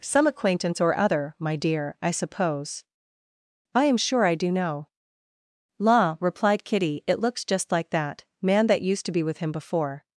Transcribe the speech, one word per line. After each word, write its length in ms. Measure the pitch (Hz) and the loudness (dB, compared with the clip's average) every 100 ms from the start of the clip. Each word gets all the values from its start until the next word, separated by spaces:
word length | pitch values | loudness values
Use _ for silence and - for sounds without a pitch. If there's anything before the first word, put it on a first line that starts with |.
"Some 240 | - 285 302 | 0 2 2
acquaintance 540 | - 202 180 175 175 | 2 -2 0 -2 0
or 160 | 170 - | 0 2
other, 380 | 202 156 143 - | 0 0 -4 -6
my 180 | 156 | -4
dear, 400 | 156 160 156 147 - | -2 0 -2 -4 -4
I 100 | 170 | -4
suppose; 720 | 170 160 - 175 143 147 - _ _ _ _ _ _ _ _ _ | -4 -6 -2 -2 -2 -8 -14 _ _ _ _ _ _ _ _ _
I 100 | 240 | 2
am 120 | 294 233 | 2 2
sure 280 | - 254 | 0 2
I 100 | 190 | 2
do 160 | 165 180 | 2 0
know." 360 | 185 175 147 151 _ _ _ _ _ _ _ _ _ | 0 -2 -6 -10 _ _ _ _ _ _ _ _ _
"La!" 400 | 208 240 175 160 | 4 4 4 0
replied 440 | 175 - 208 208 | -2 0 0 0
Kitty, 400 | - 202 160 147 - | 0 0 0 -2 -2
"it 120 | - | 0
looks 260 | 233 - | 0 -4
just 260 | - 190 - | -4 -4 0
like 200 | 170 165 | -2 0
that 340 | 165 147 - _ _ | -4 -4 -8 _ _
man 260 | 185 202 220 | 2 2 4
that 140 | 202 | 2
used 240 | 185 196 | 0 -2
to 60 | - | -2
be 120 | 170 | -2
with 140 | 156 160 | -2 -4
him 140 | 160 | -4
before. 520 | 156 - 170 143 139 _ _ | -6 -4 -2 -2 -6 _ _